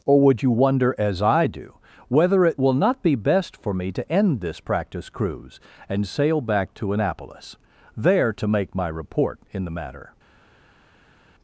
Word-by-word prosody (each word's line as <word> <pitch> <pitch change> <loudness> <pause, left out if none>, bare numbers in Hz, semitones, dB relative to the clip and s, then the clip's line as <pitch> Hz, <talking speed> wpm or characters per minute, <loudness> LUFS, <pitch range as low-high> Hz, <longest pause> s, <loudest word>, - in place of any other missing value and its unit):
Or 140 0 +6
would 135 -1 +5
you 130 -3 +3
wonder, 130 +1 +3
as 100 -3 -1
I 105 - +4
do, - - -13 0.3
whether 180 +7 +4
it 165 - +1
will 135 0 +3
not 250 - +1
be 165 -6 +3
best 175 - 0
for 105 -4 -5
me 95 0 -4
to - - -6
end 180 - +2
this 85 -3 -7
practice - - -5
cruise 65 - -7 0.3
and 100 +1 -2
sail 150 +8 0
back 105 -6 -1
to 100 -2 -4
Annapolis, 100 -5 -5 0.4
there 120 - +3
to 105 - -5
make 105 -3 -1
my 90 -2 -2
report 80 -2 -3
in 95 - -5
the 85 - -7
matter?" 85 0 -11
115 Hz, 175 wpm, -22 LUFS, 95-145 Hz, 0.4 s, Or